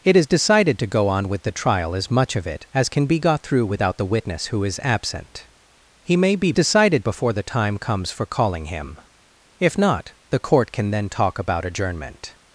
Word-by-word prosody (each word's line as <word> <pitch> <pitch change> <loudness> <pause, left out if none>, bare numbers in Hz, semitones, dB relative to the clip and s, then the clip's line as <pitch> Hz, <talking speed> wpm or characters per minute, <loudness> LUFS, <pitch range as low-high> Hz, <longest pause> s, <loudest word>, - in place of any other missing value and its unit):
It 190 0 +5
is 180 -4 +7
decided 210 +8 +4
to 120 - -2
go 105 +1 +1
on 95 0 -1
with 100 -3 -5
the - - -3
trial 90 -9 -1
as 95 0 -4
much 130 +2 +1
of 95 -6 -4
it 80 -3 -9
as 130 -2 +2
can 145 -1 +1
be 165 +3 +2
got 155 -2 +1
through 125 -5 +1
without 95 -2 -2
the 100 - -1
witness 100 -4 -3
who 105 -3 -3
is 100 -3 -3
absent. - - -4 0.5
He 175 - +1
may 190 +2 +4
be 190 -3 +1
decided 210 +6 +4
before 120 -4 -1
the 105 - -3
time 105 -4 -2
comes 100 -4 -4
for - - -5
calling 80 -3 -2
him. 75 -4 -10 0.6
If - - +2
not, - - +1 0.2
the - - 0
Court - - +2
can 105 - -3
then 105 -1 -3
talk - - -1
about 85 +1 -3
adjournment. 90 -4 -7
105 Hz, 210 wpm, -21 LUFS, 95-145 Hz, 0.6 s, is